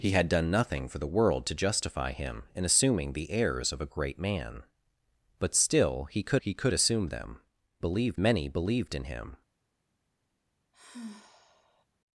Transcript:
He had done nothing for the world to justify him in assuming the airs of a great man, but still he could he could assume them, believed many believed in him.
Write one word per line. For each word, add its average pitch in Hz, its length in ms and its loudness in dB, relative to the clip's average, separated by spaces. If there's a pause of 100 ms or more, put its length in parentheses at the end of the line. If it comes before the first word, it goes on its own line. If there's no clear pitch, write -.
He 98 120 2
had 87 160 4
done 82 200 4
nothing 85 380 0
for - 100 -10
the 76 160 -4
world 92 320 2
to 80 100 -6
justify 78 560 -2
him 67 340 -8 (100)
in 90 100 -2
assuming 85 480 4
the 73 160 -6
airs 82 420 0
of 69 100 -8
a 76 120 -6
great 71 240 -4
man, 76 460 -4 (760)
but 90 160 -2
still 71 520 2
he 104 180 -4
could - 180 0
he 101 180 0
could 127 180 0
assume 104 360 2
them, 57 340 -8 (360)
believed 92 440 0
many 92 300 4
believed 87 440 -2
in 69 120 -4
him. 62 320 -10 (2750)